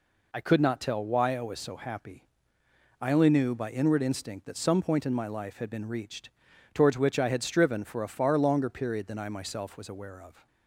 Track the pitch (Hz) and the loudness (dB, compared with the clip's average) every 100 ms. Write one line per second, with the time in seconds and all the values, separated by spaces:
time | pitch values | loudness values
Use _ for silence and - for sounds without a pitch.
0 | _ _ _ 120 - 165 147 123 - 110 | _ _ _ -10 2 4 4 2 -4 -4
1 | 104 120 123 127 117 95 - 92 127 107 | 0 2 2 0 -6 -10 -10 -10 -10 -10
2 | - 90 _ _ _ _ _ _ _ _ | -12 -20 _ _ _ _ _ _ _ _
3 | 123 147 156 147 123 120 110 123 156 151 | 2 6 8 6 2 -2 -6 0 2 2
4 | 131 131 - 95 - - - 175 175 156 | 2 -2 -6 -12 -12 -2 0 2 2 -2
5 | 139 123 110 107 101 - 110 110 107 117 | 0 -4 -4 -8 -10 -8 -8 -6 -6 -8
6 | 101 - - _ _ - _ - 147 127 | -8 -16 -18 _ _ -20 _ 4 4 6
7 | 139 - 123 127 - 170 160 110 104 123 | 0 2 0 -2 0 4 4 2 -6 -6
8 | 107 - 131 151 143 143 131 - 127 110 | -8 0 2 4 4 2 0 -4 -4 -4
9 | 101 110 104 101 98 107 98 - 101 98 | -6 -8 -6 -8 -8 -8 -10 -12 -14 -12
10 | 98 92 87 - _ _ | -14 -16 -20 -20 _ _